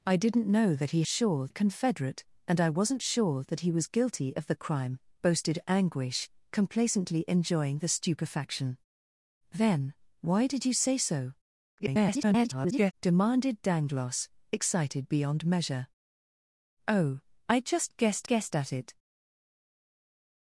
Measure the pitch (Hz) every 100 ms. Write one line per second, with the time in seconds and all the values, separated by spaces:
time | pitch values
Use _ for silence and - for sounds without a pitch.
0 | - 185 226 233 208 208 220 143 143 165
1 | 156 - 226 147 135 - 208 - 254 170
2 | 131 - - - - 175 165 156 208 262
3 | - 240 196 135 139 160 175 165 156 226
4 | 247 - 131 143 - 156 - 147 127 131
5 | - _ 180 165 - 156 - 190 185 139
6 | 127 - - - _ - 196 226 233 208
7 | 175 160 165 180 165 165 143 147 165 -
8 | - 156 160 156 135 - 131 127 _ _
9 | _ _ _ _ _ 170 220 160 135 -
10 | - _ 160 190 262 269 254 240 262 262
11 | - 147 127 - _ _ _ _ 196 135
12 | 202 277 214 214 233 131 175 247 196 -
13 | 185 175 208 254 262 220 196 165 143 135
14 | 127 - - - _ 214 - 185 147 139
15 | 135 151 143 151 160 180 151 127 127 _
16 | _ _ _ _ _ _ _ _ - 208
17 | 151 135 _ - - 247 - 339 - -
18 | 220 196 - 226 - 156 139 131 - _
19 | _ _ _ _ _ _ _ _ _ _
20 | _ _ _ _